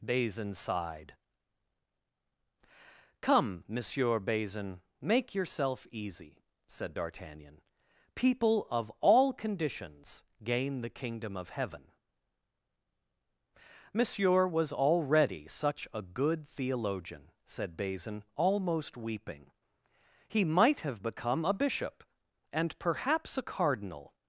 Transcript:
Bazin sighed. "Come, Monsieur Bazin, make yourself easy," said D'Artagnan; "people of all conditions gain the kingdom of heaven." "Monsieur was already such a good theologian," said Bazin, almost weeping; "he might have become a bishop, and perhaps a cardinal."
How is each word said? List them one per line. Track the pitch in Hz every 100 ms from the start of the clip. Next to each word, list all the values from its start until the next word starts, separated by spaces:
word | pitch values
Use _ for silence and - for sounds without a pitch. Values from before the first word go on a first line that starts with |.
Bazin | 113 127 117 95 101
sighed. | 98 - 90 85 80 76 - _ _ _ _ _ _ _ _ _ _ _ _ _ _ _ - - - _ _
"Come, | - 262 123 90 -
Monsieur | 113 113 135 123 113
Bazin, | 98 110 104 104 98 92 _ _
make | 151 240 254
yourself | 202 175 - 135 127 -
easy," | 113 104 85 78 71 _ _
said | _ - 92
D'Artagnan; | 87 82 - 85 76 73 76 _ _ _ _ _
"people | - 254 - 226 220 -
of | 120 107 -
all | 165 233 269
conditions | - 214 185 156 - 85 73 - - _ _
gain | 110 120 135 135
the | 117
kingdom | - 120 113 107
of | 95 90
heaven." | - 120 71 - _ _ _ _ _ _ _ _ _ _ _ _ _ _ _ _ - - - -
"Monsieur | 220 240 - 190 185 185
was | 160 156
already | 147 139 170 143 156 127 85 73
such | - 147 - -
a | 110
good | 92 90 147 165 147
theologian," | - 127 127 107 95 87 78 71 _
said | - - 98
Bazin, | 82 98 95 110 107 - -
almost | 175 202 185 165 147
weeping; | 123 113 110 - 73 69 _ _ _ _ _ _ _ _
"he | 214
might | 175 165 240 294
have | 156 110
become | 107 - 120 143
a | 160
bishop, | 196 277 - - _ - _ _ _ _
and | 156 165 -
perhaps | 180 156 262 320 - -
a |
cardinal." | - - 165 120 101 76 71 _